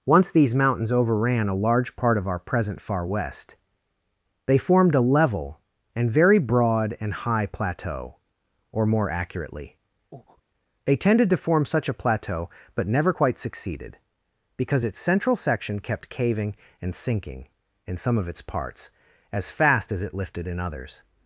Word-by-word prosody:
Once 175 +7 +6
these 145 -7 +5
mountains 130 -4 +2
overran 115 -2 +2
a 95 - -2
large 115 +5 +1
part 120 -3 +2
of 100 -2 -4
our 90 -2 -3
present 105 +2 -3
far 95 -5 -4
west. 100 +4 -5 0.9
They 135 +1 +6
formed 180 +2 +5
a 135 - +5
level 120 - +2 0.4
and 120 +1 0
very 180 - +6
broad 115 - +1
and 105 -1 -5
high 115 -1 -1
plateau; 65 -8 -7 0.6
or, 110 0 0
more 110 -2 +1
accurately, 90 +1 -8 1.1
they 140 - +3
tended 215 +4 +4
to 185 - +5
form 160 -3 +1
such 155 0 -1
a 135 - -1
plateau, 105 -8 -3 0.2
but - - -3
never 150 - +3
quite 135 -8 +1
succeeded, - - -5 0.6
because 130 -1 0
its 105 -4 -2
central 200 +8 +2
section 105 - -1
kept - - -7
caving 110 -6 -2 0.3
and 90 0 -4
sinking 90 - -3 0.4
in 90 - -6
some 115 +6 +1
of 90 -4 -4
its 85 - -5
parts - - -7 0.4
as - - 0
fast - - +3
as 90 - -3
it 105 - -6
lifted 90 -2 -7
in 90 -1 -6
others. 75 -8 -9
115 Hz, 160 wpm, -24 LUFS, 100-135 Hz, 1.1 s, Once